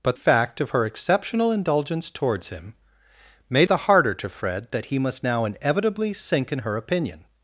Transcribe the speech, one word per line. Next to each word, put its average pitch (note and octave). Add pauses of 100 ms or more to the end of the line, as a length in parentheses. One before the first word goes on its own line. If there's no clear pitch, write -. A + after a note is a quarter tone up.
But B2
fact B2
of D3
her A#2+
exceptional G#3+
indulgence E3
towards A2
him F2 (760)
made D3
the F#3
harder D#3+
to -
Fred G2
that A2+
he C#3
must C3
now A#2+
inevitably G3+
sink D3
in C#3
her G#2+
opinion. A2+ (180)